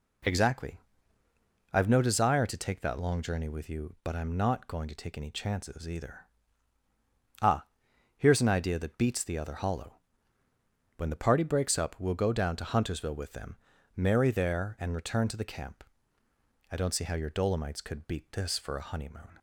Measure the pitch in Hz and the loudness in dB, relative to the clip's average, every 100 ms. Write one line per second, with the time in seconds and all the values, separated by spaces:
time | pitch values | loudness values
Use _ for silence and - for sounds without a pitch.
0 | _ _ 104 90 113 131 - - _ _ | _ _ 0 4 2 2 -10 -12 _ _
1 | _ _ _ _ _ _ _ 95 98 127 | _ _ _ _ _ _ _ 2 6 6
2 | 123 107 117 143 117 - - 92 78 64 | 6 4 4 4 2 -2 -4 -2 -4 -2
3 | 87 87 82 82 78 78 76 78 76 - | 0 0 -2 -2 -2 -6 -6 -8 -8 -8
4 | 82 85 82 87 107 123 - 85 78 76 | -6 -4 -2 2 2 0 -4 -6 -6 -8
5 | 87 80 76 - 101 101 - - 82 85 | -10 -8 -10 -6 -4 -4 -6 -10 -8 -8
6 | - - - _ _ _ _ _ _ _ | -8 -16 -20 _ _ _ _ _ _ _
7 | _ _ _ - 107 73 - _ _ _ | _ _ _ 0 2 2 -4 _ _ _
8 | _ _ 139 139 117 95 92 85 80 - | _ _ 6 6 6 4 2 -2 -4 0
9 | 120 117 - 82 76 73 98 85 - _ | 0 0 -4 -4 -6 -2 -2 -2 -8 _
10 | _ _ _ _ _ _ _ _ _ - | _ _ _ _ _ _ _ _ _ -6
11 | 82 76 - 147 160 143 135 - 82 - | -4 0 4 4 4 0 2 0 -2 -2
12 | 92 87 104 113 90 85 - 113 107 82 | -2 2 2 2 0 0 0 2 2 -4
13 | 78 73 71 - - - _ _ _ - | -4 -6 -8 -10 -12 -14 _ _ _ 0
14 | 92 113 131 107 90 87 101 110 87 85 | 4 6 4 2 0 0 -2 -4 -4 -4
15 | - 113 113 110 104 - 67 - - _ | -2 0 0 -2 -8 -8 -10 -14 -20 _
16 | _ _ _ _ _ _ _ 85 90 - | _ _ _ _ _ _ _ -2 -2 -2
17 | 85 82 78 85 95 87 73 76 - 78 | -2 -2 -2 0 2 2 -2 -8 -8 -10
18 | - 80 _ - 90 - - 69 - 82 | -6 -8 _ -6 -2 -4 -4 -6 -4 -6
19 | 69 - - - | -6 -12 -20 -20